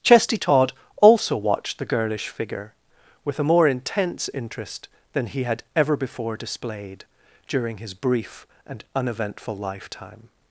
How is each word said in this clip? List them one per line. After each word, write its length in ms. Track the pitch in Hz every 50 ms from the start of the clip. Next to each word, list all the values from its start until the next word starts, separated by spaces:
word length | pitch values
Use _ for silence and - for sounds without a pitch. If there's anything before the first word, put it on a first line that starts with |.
| -
Chesty 340 | - 240 226 - - 233
Todd 360 | - - - 151 131 131 131 - _ _ _ _ -
also 360 | - 214 233 214 - - 143
watched 420 | 110 101 104 101 - - - -
the 80 | - 147
girlish 440 | - 135 117 113 110 107 104 - -
figure, 440 | - - 113 104 113 104 101 110 _ _ _ _ _ _ _ _ _ _ _
with 160 | 147 135 -
a 40 | 147
more 240 | 147 170 175 165
intense 640 | 147 131 127 131 - - 208 190 175 - - - - -
interest 540 | 139 120 110 - - 107 - - - - _ _ _ _ _ _
than 140 | 143 120
he 160 | 101 104 135 127
had 180 | 120 117 110 _ _ _
ever 200 | 165 147 143 151
before 400 | 120 135 120 - - 113 113 110
displayed 720 | 107 120 - - - - 120 110 104 101 95 95 95 - _ _ _ _ _ _ _ _
during 300 | - - 131 120 117 113
his 160 | 92 113 101 92
brief 540 | _ - 127 127 117 104 - - - - _ _ _ _
and 180 | - 135 107 - _ _
uneventful 600 | 135 127 123 117 110 110 104 101 - - - 107
lifetime. 720 | 98 101 95 98 98 - - - - 98 98 101 101 110 - _ _ _ _